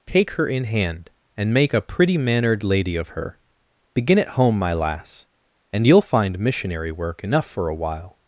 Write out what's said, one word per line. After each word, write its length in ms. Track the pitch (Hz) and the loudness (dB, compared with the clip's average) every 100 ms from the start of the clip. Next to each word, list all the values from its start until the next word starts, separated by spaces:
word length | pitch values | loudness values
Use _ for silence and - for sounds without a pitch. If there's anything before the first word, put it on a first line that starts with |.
Take 260 | - 185 202 | 0 0 0
her 160 | - 156 | -2 -4
in 180 | 131 | -4
hand, 440 | 120 110 90 85 85 _ _ - | -4 -2 -2 -4 -14 _ _ -4
and 160 | 104 | 0
make 200 | 123 147 | 2 2
a 80 | 110 | 0
pretty 360 | - - 175 175 | -2 0 2 2
mannered 460 | 123 120 117 107 | 2 2 2 0
lady 320 | 101 98 92 | 2 0 0
of 140 | 82 80 | -4 -6
her. 300 | - - - _ _ _ _ _ | -8 -10 -12 _ _ _ _ _
Begin 260 | - 120 190 | -4 2 2
at 160 | - | 2
home, 220 | - 123 107 | 2 2 4
my 160 | 90 | 0
lass, 520 | 85 78 78 - - _ _ _ _ _ | 0 -2 -4 -10 -20 _ _ _ _ _
and 120 | 104 | 0
you'll 160 | 117 185 | 6 6
find 380 | - 120 98 92 | 4 0 0 -2
missionary 520 | 113 - 95 82 82 | -4 -4 -6 -6 -8
work 320 | 80 85 85 | -6 -8 -6
enough 240 | 101 147 - | -2 -2 -2
for 220 | - 82 | -4 -4
a 60 | |
while." 420 | 80 80 78 90 _ | -4 -6 -6 -12 _